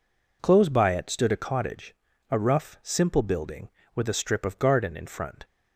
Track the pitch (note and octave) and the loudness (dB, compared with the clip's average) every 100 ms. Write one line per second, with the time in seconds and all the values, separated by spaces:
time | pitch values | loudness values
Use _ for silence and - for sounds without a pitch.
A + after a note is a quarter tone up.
0 | _ _ _ _ - F#3+ F#3 B2 G2+ F2+ | _ _ _ _ 4 6 6 4 2 2
1 | - - A#2 G#2+ - C3 - - - _ | -6 -2 0 0 -2 -4 -6 -10 -18 _
2 | _ _ _ A#2 A2 C#3+ - - - - | _ _ _ 0 2 0 -2 -20 -6 0
3 | F3 D#3 G#2+ F2 D#2 D2+ - _ _ - | 2 2 0 -4 -4 -12 -16 _ _ -6
4 | A2 G#2 - G#2+ G2 - C3 C3+ F2+ D#2+ | -4 -4 -2 -2 -2 0 2 2 0 -8
5 | F2 - E2 - - _ _ | -14 -10 -10 -10 -20 _ _